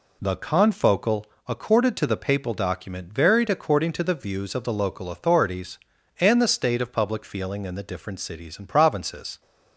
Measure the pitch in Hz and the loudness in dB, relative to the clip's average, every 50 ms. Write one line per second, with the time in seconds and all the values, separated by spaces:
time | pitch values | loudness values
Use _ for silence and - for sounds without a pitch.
0 | _ _ _ _ - 98 92 - - - 151 170 202 220 202 - - 110 101 95 | _ _ _ _ -2 -2 -2 -2 -4 0 2 4 4 4 4 4 4 4 4 4
1 | - 113 110 104 - _ _ _ _ - 120 - - - 220 233 240 254 247 - | 2 -2 -2 -2 -4 _ _ _ _ -8 -8 -8 0 2 4 4 4 2 0 0
2 | - 117 110 - - - 139 139 - 123 107 95 101 90 92 - - 95 90 92 | 0 0 0 0 2 0 0 0 0 -4 -2 -2 0 0 -2 -2 -6 -10 -8 -8
3 | 90 87 107 131 147 185 220 233 240 - 190 - - - 147 147 156 170 160 - | -10 -8 0 2 4 4 4 2 2 0 -2 -4 0 2 2 2 2 0 -2 -2
4 | 175 175 175 139 - 101 95 98 98 98 - 127 117 123 110 104 101 95 - - | -2 -2 -2 -4 -4 -4 -4 -4 -4 -4 -6 -4 -2 -2 0 0 0 0 -2 -4
5 | 98 87 87 - - 170 175 165 113 90 90 92 90 - - _ - _ _ _ | -8 -8 -8 -2 0 2 4 4 4 2 -2 -8 -8 -10 -14 _ -20 _ _ _
6 | _ _ _ - 175 196 240 240 240 - - - - 123 120 120 123 - - 117 | _ _ _ 2 2 4 4 4 2 2 0 0 0 0 0 0 -2 -2 0 -2
7 | 107 95 110 107 - - - 98 95 92 98 104 101 92 90 98 95 - 90 85 | 0 0 -2 -6 -6 -8 -6 -4 -4 -4 -4 -4 -4 -4 -6 -6 -8 -8 -10 -10
8 | - 107 98 - - - 85 80 82 82 - - 98 - - 143 160 151 120 95 | -8 -10 -8 -8 -8 -10 -8 -10 -10 -14 -12 -14 -14 0 4 4 4 4 2 0
9 | 87 - - 73 - - - _ _ _ _ _ _ _ _ | -6 -8 -10 -10 -12 -14 -14 _ _ _ _ _ _ _ _